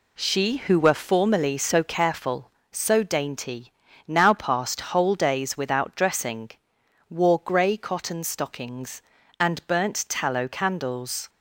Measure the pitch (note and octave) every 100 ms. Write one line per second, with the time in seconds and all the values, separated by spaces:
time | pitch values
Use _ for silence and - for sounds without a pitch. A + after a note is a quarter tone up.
0 | _ - - G3 G3+ C4+ - F3 D#3 D3
1 | - F#3 G#3 G3+ C#3+ C#3 - E3+ D#3+ -
2 | E3 D#3 C3+ B2+ B2+ _ _ - - A3
3 | G#3 D#3+ C#3+ C#3 - A#2+ B2 _ _ -
4 | - D#3+ F#3+ G#3 - B2 B2 - - F3+
5 | F3+ G3 D3+ C3+ C3+ - C#3 C3+ - -
6 | F#3 - B2 A2+ A2+ - _ _ _ _
7 | _ E3+ F3 E3+ - F#3 F#3 G#3+ - F3+
8 | - E3+ E3 - C#3+ - B2 B2+ C3 -
9 | _ _ _ _ F3 D#3+ - F3 G3+ -
10 | - - C#3+ B2+ B2+ - F#3+ F#3 C3 B2
11 | B2 - - _